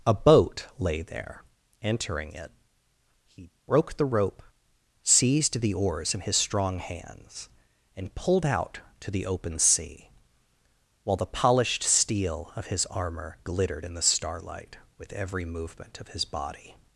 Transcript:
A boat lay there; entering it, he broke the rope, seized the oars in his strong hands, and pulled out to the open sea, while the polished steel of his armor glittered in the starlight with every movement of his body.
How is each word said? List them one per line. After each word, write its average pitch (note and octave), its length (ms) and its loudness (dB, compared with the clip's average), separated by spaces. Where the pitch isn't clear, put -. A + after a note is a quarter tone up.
A A2+ 100 6
boat - 520 6
lay E2 240 -4
there; - 400 -12
entering F2 500 -4
it, D#2 180 -14
he - 220 -20
broke C#3 300 2
the D3+ 80 2
rope, A2 360 0
seized C3+ 580 4
the G#2 140 2
oars F#2 400 0
in F#2+ 60 -8
his G2+ 140 -4
strong F#2+ 440 0
hands, - 720 -14
and G2 200 -10
pulled F3+ 300 2
out A#2 340 -2
to - 100 -8
the F#2+ 160 -2
open F2+ 320 -4
sea, - 500 0
while G2 140 2
the F#2 80 -2
polished - 580 2
steel F2 720 0
of G#2 120 -8
his - 200 -2
armor E2 560 -8
glittered F2 420 -2
in E2+ 120 -10
the E2+ 80 -6
starlight E2+ 760 -4
with - 140 -16
every F#2 320 -4
movement E2 540 -10
of - 100 -14
his - 160 -8
body. - 520 -10